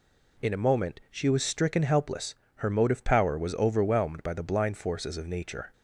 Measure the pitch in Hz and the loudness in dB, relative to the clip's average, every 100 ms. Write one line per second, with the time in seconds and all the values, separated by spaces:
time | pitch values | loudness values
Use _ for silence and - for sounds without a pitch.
0 | _ _ _ _ 113 98 120 131 87 - | _ _ _ _ -4 0 2 2 0 -6
1 | _ - 139 135 - - 160 175 143 147 | _ -2 0 2 0 -2 0 2 2 2
2 | - - - - _ _ 107 104 117 123 | 0 -8 -10 -12 _ _ -2 2 2 2
3 | - 120 92 76 85 - 113 110 101 113 | 4 4 4 0 -4 0 2 2 2 2
4 | 87 82 85 85 85 101 107 104 113 104 | 0 -4 -6 -6 -2 0 0 -2 -6 -4
5 | - 85 82 90 85 - - _ | -6 -8 -6 -6 -6 -10 -12 _